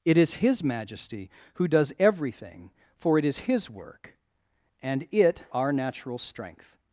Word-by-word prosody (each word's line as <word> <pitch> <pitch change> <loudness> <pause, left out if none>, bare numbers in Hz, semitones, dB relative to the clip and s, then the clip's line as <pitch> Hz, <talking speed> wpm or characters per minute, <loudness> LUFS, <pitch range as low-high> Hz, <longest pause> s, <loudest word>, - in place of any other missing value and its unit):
It 165 0 +4
is 165 -3 +5
His 245 -4 +2
Majesty 110 -5 -6 0.3
who 180 - 0
does 155 -4 +3
everything, 140 - 0 0.2
for 160 -2 +2
it 150 - -1
is 140 -2 -1
His 245 - -1
work, 100 -4 -19 0.6
and 135 +4 -4
it 205 -5 +4
our 130 +3 0
natural 130 -2 -4
strength. - - -11
145 Hz, 145 wpm, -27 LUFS, 125-170 Hz, 0.6 s, is